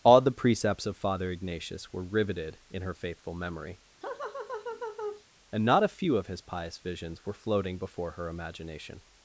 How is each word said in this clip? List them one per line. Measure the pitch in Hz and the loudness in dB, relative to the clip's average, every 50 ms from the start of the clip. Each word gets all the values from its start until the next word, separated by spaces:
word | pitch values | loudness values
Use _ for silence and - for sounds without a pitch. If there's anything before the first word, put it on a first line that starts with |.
| _ | _
All | 120 120 127 | 12 12 12
the | 131 135 | 10 6
precepts | 123 - - 123 113 - - 107 98 - - | 2 4 4 4 4 6 4 0 0 0 -4
of | 107 98 | -6 -6
father | - - 98 95 90 92 90 | -2 -2 -2 0 0 -2 -2
Ignatius | 90 82 90 92 85 80 - - 85 85 - - - | -2 -4 -6 -6 -6 -6 -8 -8 -10 -10 -12 -8 -8
were | 92 92 | -8 -6
riveted | 90 101 110 107 98 92 87 80 80 - - - - | 0 2 2 2 2 0 -4 -6 -8 -10 -14 -16 -10
in | - 92 | -8 -6
her | 90 92 90 | -6 -6 -6
faithful | - - 87 82 - - 90 85 | -6 -6 -8 -8 -6 -8 -8 -6
memory, | 87 87 87 85 78 76 87 - - - - - - - 480 508 - 571 427 523 554 453 494 508 427 427 480 453 440 480 440 415 466 427 415 415 - - - _ - - _ | -4 -4 -4 -6 -6 -8 -10 -12 -14 -18 -20 -18 -12 -10 -10 -10 -8 -10 -10 -10 -10 -10 -8 -10 -8 -8 -10 -10 -8 -10 -10 -8 -8 -8 -8 -8 -10 -18 -20 _ -20 -16 _
and | - 107 110 | -4 0 2
not | 117 135 190 214 | 4 4 4 4
a | |
few | 196 - - 196 175 131 | 0 -2 -4 -2 0 0
of | 101 87 | 0 0
his | - 92 - | -4 -10 -12
pious | - - - 90 85 85 - - | -10 -10 -8 -8 -8 -10 -12 -10
visions | - 92 87 85 87 85 85 - - | -8 -8 -8 -8 -8 -10 -12 -10 -10
were | 101 101 | -10 -10
floating | - - 110 104 101 92 92 92 | -8 -2 0 0 0 0 -2 -6
before | 90 92 90 - - 87 85 | -6 -8 -8 -6 -6 -6 -6
her | - - 87 | -6 -8 -8
imagination. | 82 82 85 82 80 80 - 82 80 78 73 - - - - - - - - | -8 -8 -8 -10 -10 -10 -10 -12 -12 -12 -12 -12 -14 -16 -18 -18 -20 -20 -20